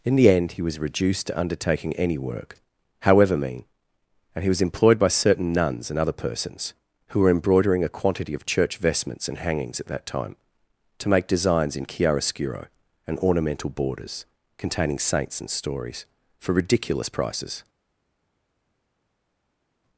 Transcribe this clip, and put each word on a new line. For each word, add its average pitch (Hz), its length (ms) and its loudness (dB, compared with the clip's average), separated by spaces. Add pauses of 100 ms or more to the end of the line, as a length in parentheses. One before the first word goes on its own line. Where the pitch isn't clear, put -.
In 123 120 2
the 127 140 10
end 87 240 4
he - 80 -6
was 80 180 -4
reduced 92 480 -2
to - 120 -4
undertaking 82 540 -2
any 85 240 -2
work, 62 380 -8 (460)
however 98 360 6
mean; 64 280 -6 (680)
and 82 100 -6
he 95 60 0
was 92 120 0
employed 110 360 4
by 98 120 4
certain 92 440 2
nuns 71 380 -2
and 73 80 -2
other 80 120 0
persons, - 640 -8 (360)
who 107 100 -2
were 95 100 6
embroidering 92 540 4
a 76 120 -4
quantity 87 380 -2
of - 140 -8
church - 300 0
vestments - 520 -4
and 67 80 -8
hangings 73 420 -4
at - 60 -8
that - 220 -8
time, 55 300 -8 (600)
to - 120 -4
make 95 180 4
designs 82 480 0
in 69 100 -8
chiaroscuro 69 800 -2 (400)
and 80 140 -6
ornamental 80 500 0
borders 67 560 -8 (320)
containing 78 400 -4
saints - 420 -4
and - 120 -12
stories, 64 560 -8 (320)
for - 140 -2
ridiculous 87 560 0
prices. - 540 -8 (2250)